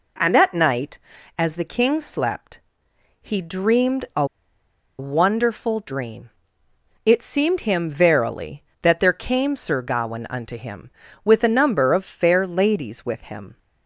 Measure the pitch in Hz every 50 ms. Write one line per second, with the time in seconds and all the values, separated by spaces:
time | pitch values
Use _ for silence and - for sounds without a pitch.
0 | _ _ _ - 175 165 190 269 381 - - 170 165 143 123 120 139 - - -
1 | _ - - - - - _ - 165 165 156 165 170 165 - - 240 262 294 320
2 | 302 - - 160 127 117 - - _ _ - - _ _ _ _ _ _ _ _
3 | _ _ _ _ _ - 220 190 170 165 - 185 190 214 233 247 254 254 262 269
4 | - - _ 147 143 139 _ _ _ _ _ _ _ _ _ _ _ _ _ -
5 | 135 139 139 156 175 196 214 226 240 233 214 - - 233 220 220 214 - 135 135
6 | 123 117 110 110 113 117 _ _ _ _ _ _ _ _ _ _ _ _ _ _
7 | _ 220 240 240 - - - 285 294 330 370 359 - 220 190 175 170 160 143 143
8 | 180 170 160 135 113 117 110 - 85 78 143 143 _ _ _ _ - 170 165 170
9 | 196 185 175 - - - 254 254 269 285 285 - - - 156 131 123 127 127 120
10 | 117 110 113 117 117 - 120 127 113 - 123 110 113 113 101 92 - 120 _ _
11 | - - - _ _ 208 220 220 - 226 226 254 294 285 208 151 131 131 151 190
12 | 185 - - - - 170 175 185 190 180 175 180 196 214 214 180 139 104 110 -
13 | - 120 110 - - - 104 107 101 - 120 _ _ _ _ _ _